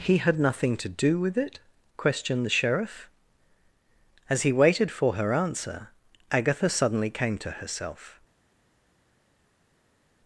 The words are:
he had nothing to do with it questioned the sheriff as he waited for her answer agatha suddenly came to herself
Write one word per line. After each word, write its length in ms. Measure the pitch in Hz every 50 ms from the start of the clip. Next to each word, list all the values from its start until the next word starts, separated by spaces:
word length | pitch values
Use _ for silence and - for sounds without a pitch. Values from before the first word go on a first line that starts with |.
he 160 | - - 185
had 220 | 170 - 170 160 156
nothing 380 | 147 135 123 - - 127 117
to 120 | - - 98
do 300 | 90 - 135 143 165 175
with 180 | 180 185 185
it 220 | 240 277 285 - - _ _ _ _ _ _ _
questioned 480 | - - 151 135 - - - 131 123 123
the 140 | - -
sheriff 500 | - - 120 123 175 226 - - - - - _ _ _ _ _ _ _ _ _ _ _ _ _ _ _ _ _ _ _ _ _ _ _ -
as 100 | 135 127
he 100 | - 143
waited 380 | 127 127 139 165 180 - 220 165
for 260 | - - 147 123 92
her 160 | 104 104 104
answer 580 | 120 151 185 175 - - - - 87 87 101 - _ _ _ _ _ _ _ _
agatha 380 | - 127 113 143 139 - 196 170
suddenly 420 | - - 135 113 110 110 107 107
came 260 | - - 127 113 107
to 140 | 95 - 87
herself 680 | 85 - 85 - - - 87 85 73 - - - - _ _ _ _ _ _ _ _ _ _ _ _ _ _ _ _ _ _ _ _ _ _ _ _ _ _ _ _ _ _ _ _ _ _ _ _ _ _ _ _ _ _